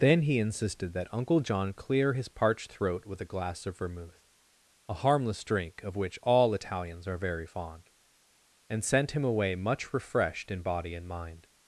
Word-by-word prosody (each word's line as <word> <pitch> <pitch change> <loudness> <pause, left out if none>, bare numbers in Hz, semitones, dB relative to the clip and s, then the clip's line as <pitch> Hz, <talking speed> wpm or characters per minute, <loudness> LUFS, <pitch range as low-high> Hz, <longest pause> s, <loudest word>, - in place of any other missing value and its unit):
Then 155 +5 +8
he 145 -4 +4
insisted 105 -4 -2
that 90 +1 -5
Uncle 130 +9 +3
John 95 -6 -1
clear 135 +6 +2
his 130 -1 -3
parched 110 0 +1
throat 95 0 -2
with 95 -2 -10
a - - -5
glass 90 -3 -6
of 95 -2 -6
vermouth 90 -1 -9 0.6
a - - -3
harmless 130 -7 +3
drink 100 -6 -2
of 100 -2 -7
which 95 -3 -3
all 120 -3 +7
Italians 90 -3 -6
are 90 -2 -4
very 85 -3 -3
fond 85 0 -11 0.8
and 110 -2 -2
sent 135 +2 +4
him 150 -2 0
away 105 -6 +2
much 115 +9 -2
refreshed - - 0
in 90 - -5
body 85 -1 -3
and 85 0 -10
mind. 85 -2 -11
95 Hz, 180 wpm, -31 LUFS, 90-120 Hz, 0.8 s, Then